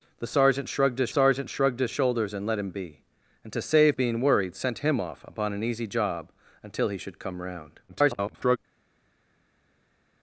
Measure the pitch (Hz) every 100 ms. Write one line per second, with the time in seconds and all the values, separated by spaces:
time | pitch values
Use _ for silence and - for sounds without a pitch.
0 | _ _ 117 147 135 135 117 - 139 123
1 | 123 147 135 127 117 - 135 120 123 -
2 | 131 120 104 101 104 107 98 92 90 73
3 | _ _ _ _ 110 123 - 156 151 135
4 | 123 117 135 117 92 - 131 113 151 131
5 | 87 - - - 107 101 113 113 110 117
6 | 104 85 78 _ _ _ 107 - 113 98
7 | - - 98 90 90 90 76 - _ 90
8 | 143 117 101 - 127 123 _ _ _ _
9 | _ _ _ _ _ _ _ _ _ _
10 | _ _